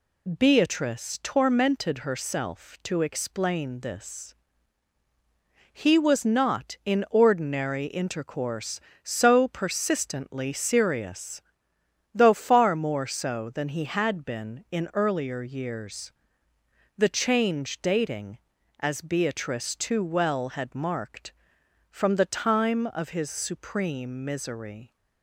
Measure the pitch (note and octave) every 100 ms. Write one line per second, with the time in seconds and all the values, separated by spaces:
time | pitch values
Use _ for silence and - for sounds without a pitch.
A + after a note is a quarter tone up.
0 | _ _ F#3+ E3 C4 C4+ F3 - B2+ A#2
1 | - - - C#4 C4 B3 C4+ C#4 F3 C3
2 | C#3+ B2+ - E3 G#2+ E2 - - - F3
3 | D#3 - - - F#3 F3 C#3 B2 B2+ G2+
4 | - - - _ _ _ _ _ _ _
5 | _ _ _ _ _ _ _ - D4 D#4+
6 | D4+ C#4 A3 A#3 C4 A2+ - - - G3
7 | - A3 A3+ F#3 D3 C#3 C3+ C3+ C#3+ F3+
8 | F#3 D#3+ C#3 D3+ B2 A2+ - - _ _
9 | - - A#3+ B3 B3+ - F#3 - - D#4
10 | - C#3 - C3+ C3 C#3+ - A#3+ G#3 C3
11 | F#2+ F#2 - - _ _ _ _ _ _
12 | _ G#3 A#3 G#3 - A#3+ A3+ D#3+ D#3 D3
13 | C3+ - C#3+ A#2 A2+ D3+ C#3+ D#3 D3 G3+
14 | A3 F#3+ C#3 A2+ A2 A#2+ - E3+ E3 -
15 | G#3+ F#3 C3+ B2+ B2 C3+ B2+ A2+ G#2 -
16 | - _ _ _ _ _ _ _ _ -
17 | G#3 - - B3 G#3+ D3+ C3+ - F3+ G#3
18 | A3+ G#2+ G2+ G#2 _ _ _ _ D3 C#3+
19 | D#3+ F3 E3 - - A#2+ - - - A3+
20 | F3 E3+ E3+ C#3 B2 C#3+ C3 C3+ E3 D#3+
21 | G#2 - - _ _ _ _ _ _ -
22 | G3 G3 F#3 - A3+ A3 A3+ A#3 A#3 -
23 | E3 E3+ D3+ - - F3 - G#3 F#3 C3+
24 | B2+ B2+ C3+ C#3+ - A2+ A2 G#2 B2 _
25 | _ _